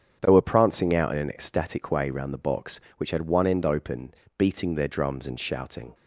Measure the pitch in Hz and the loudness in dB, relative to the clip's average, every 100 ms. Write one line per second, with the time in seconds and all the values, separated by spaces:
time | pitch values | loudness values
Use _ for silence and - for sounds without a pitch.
0 | _ _ 95 95 - 113 113 - 90 85 | _ _ 6 6 8 4 4 2 2 2
1 | 80 73 73 - - - 80 - - 76 | 2 -2 -4 -6 -4 -4 -4 -8 -4 -2
2 | 69 67 69 67 71 - - - - _ | -2 -4 -6 -6 -4 -4 -6 -14 -16 _
3 | 78 80 80 87 92 92 80 73 - 62 | -4 -4 0 2 4 2 0 -2 -4 -10
4 | 64 _ _ - 98 - 90 78 73 - | -10 _ _ 0 0 2 -4 -2 -2 -2
5 | 69 67 64 62 - 64 64 - 58 - | -4 -4 -8 -8 -6 -6 -8 -12 -14 -20